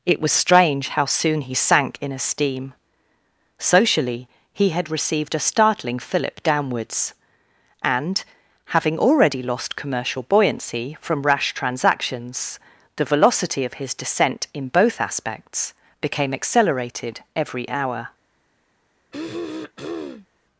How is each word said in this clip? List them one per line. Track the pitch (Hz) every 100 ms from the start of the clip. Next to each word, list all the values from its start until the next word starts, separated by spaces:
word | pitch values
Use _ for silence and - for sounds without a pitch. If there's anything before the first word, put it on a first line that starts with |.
It | - -
was | 151
strange | - - 180 170 139 135
how | -
soon | 139 - 160 156
he | 131
sank | 127 - 160 131 -
in | 139
esteem. | 135 - - 143 131 135 - _ _ _ _ _ _ _ _
Socially | - 180 226 - 123 120 123 _ _
he | - 196
had | 160 156
received | 156 - 156 151
a | 156
startling | - - 214 208 120 123
fillip | - 175 135 -
downwards; | 165 147 139 120 110 - - - _ _ _ _ _ _
and, | - 127 156 190 - _ _ _
having | - 165 156 156
already | 226 302 170 131
lost | 123 123 -
commercial | - 143 127 123 -
buoyancy | 123 202 185 - - 120 123 156
from | - 151
rash | 139 143 -
transactions, | - 131 127 202 - - 123 120 127 - - _ _ _
the | -
velocity | 147 147 214 - 175 -
of | 127
his | - 135
descent | - - - 143 - -
in | 147 135
both | - 233 -
aspects | 101 - 113 113 _ - - _ _ _
became | 147 - 139
accelerated | 131 - 240 202 131 120 - 120 110 -
every | - 147 127 120
hour. | 135 135 117 120 _ _ _ _ _ _ _ _ _ _ 285 330 330 330 311 311 - 294 339 285 233 190 _ _